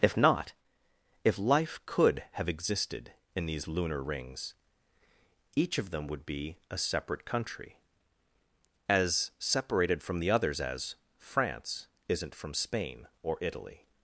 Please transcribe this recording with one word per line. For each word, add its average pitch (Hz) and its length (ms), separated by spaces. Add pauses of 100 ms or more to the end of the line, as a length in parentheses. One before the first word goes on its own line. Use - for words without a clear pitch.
If - 160
not, 120 360 (680)
if 110 140
life 139 480
could 95 380 (100)
have 87 160
existed 78 600 (240)
in 87 100
these 78 220
lunar 78 360
rings, 65 520 (1000)
each 170 220
of 95 140
them 76 160
would 71 180
be 73 320 (140)
a - 60
separate - 460
country, - 540 (1120)
as 92 480
separated 90 640
from 90 180
the 85 120
others 82 300
as 65 360 (220)
France - 680 (220)
isn't 85 260
from 78 200
Spain 78 520 (160)
or 82 200
Italy. 58 440 (180)